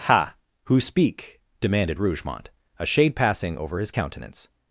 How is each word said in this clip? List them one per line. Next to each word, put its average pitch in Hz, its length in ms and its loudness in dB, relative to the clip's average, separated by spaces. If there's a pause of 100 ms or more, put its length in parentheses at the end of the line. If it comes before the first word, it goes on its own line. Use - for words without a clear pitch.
"Ha! 98 300 4 (280)
who 131 160 4
speak?" - 600 -2 (200)
demanded 95 400 0
Rougemont, 78 540 -4 (280)
a 85 60 -4
shade 147 320 2
passing 98 400 0
over 80 240 -6
his 104 100 -6
countenance. - 600 -8 (220)